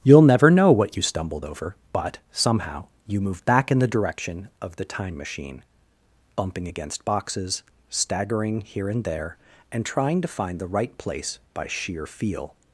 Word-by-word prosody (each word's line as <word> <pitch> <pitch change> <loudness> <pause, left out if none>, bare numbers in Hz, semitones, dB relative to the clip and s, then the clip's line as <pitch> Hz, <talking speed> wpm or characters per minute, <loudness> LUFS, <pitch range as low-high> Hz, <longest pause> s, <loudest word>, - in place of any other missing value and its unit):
You'll 145 +3 +12
never 145 +1 +9
know 185 +2 +8
what - - +4
you - - -4
stumbled 80 -2 -2
over, 75 0 -9 0.2
but, - - -4
somehow, 90 -11 0 0.2
you 100 0 -2
move 95 -2 -4
back 130 +4 +4
in 135 - +5
the 130 - +4
direction 100 -4 -3
of 90 -2 -10
the 95 - -7
time 95 -5 -8
machine, 70 -2 -10 0.7
bumping 95 -2 -5
against 85 - -8
boxes, 100 -2 -3 0.3
staggering 110 +1 -1
here 100 -2 -6
and 115 +2 -3
there, 80 -1 -6 0.3
and 115 -1 -4
trying 150 +6 0
to 175 - -3
find 95 - -6
the 95 - -7
right 100 +3 -3
place - - -6
by - - -7
sheer - - -5
feel. - - -7
100 Hz, 170 wpm, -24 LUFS, 90-120 Hz, 0.7 s, You'll